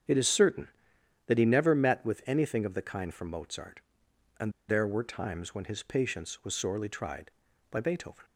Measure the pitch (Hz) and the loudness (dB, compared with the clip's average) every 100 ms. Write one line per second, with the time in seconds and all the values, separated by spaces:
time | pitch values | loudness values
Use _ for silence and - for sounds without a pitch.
0 | - 135 123 - 196 - - _ _ _ | 2 2 2 6 4 4 -14 _ _ _
1 | _ _ - 117 113 127 156 147 131 120 | _ _ 0 4 6 6 6 4 4 2
2 | 113 104 - 143 151 117 104 92 - 101 | -2 -4 -2 0 0 -2 -2 -4 -6 -6
3 | 90 - 87 82 76 - - - _ _ | -6 -8 -8 -8 -10 -12 -12 -18 _ _
4 | _ _ _ _ 110 - - 107 107 104 | _ _ _ _ -8 -6 0 2 2 0
5 | 120 - 98 87 87 101 92 104 - 135 | -4 -6 -6 -6 -8 -8 -8 -8 -2 -2
6 | 123 90 76 - 101 - 95 104 104 - | -2 -4 -10 -10 -8 -4 -2 -2 -6 -6
7 | 87 69 - _ _ _ _ 110 131 175 | -8 -8 -12 _ _ _ _ -2 -2 -4
8 | - - - | -8 -16 -20